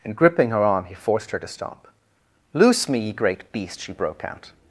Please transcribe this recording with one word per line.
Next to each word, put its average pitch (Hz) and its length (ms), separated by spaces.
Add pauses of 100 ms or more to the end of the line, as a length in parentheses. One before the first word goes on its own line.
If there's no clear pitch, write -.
And 107 120
gripping 160 340
her 110 140
arm, 95 220
he 92 100
forced - 360
her 98 80
to - 80
stop. - 400 (640)
'Loose 226 360
me, 127 100
ye 107 140
great 98 380
beast,' 98 280
she - 140
broke 80 320
out. - 260 (200)